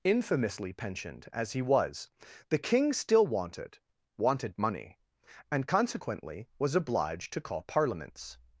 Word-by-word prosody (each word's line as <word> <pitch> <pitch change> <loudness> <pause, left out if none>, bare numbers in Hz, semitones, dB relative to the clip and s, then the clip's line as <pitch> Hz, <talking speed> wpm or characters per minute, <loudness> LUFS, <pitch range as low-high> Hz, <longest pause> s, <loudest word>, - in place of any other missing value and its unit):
Infamously 150 - +1
pensioned 95 -1 -9
as 115 -1 -3
he 130 - -2
was, 135 +2 +2 0.4
the 155 - +4
King 245 - +3
still 225 -5 +5
wanted 90 - -5 0.4
wanted 120 -9 +1
money, 105 -1 -3 0.5
and 140 -3 0
consequently 130 - -1
was 145 0 0
obliged 115 - 0
to - - -4
call - - -6
Parliaments. 60 -1 -2
130 Hz, 125 wpm, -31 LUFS, -, 0.5 s, still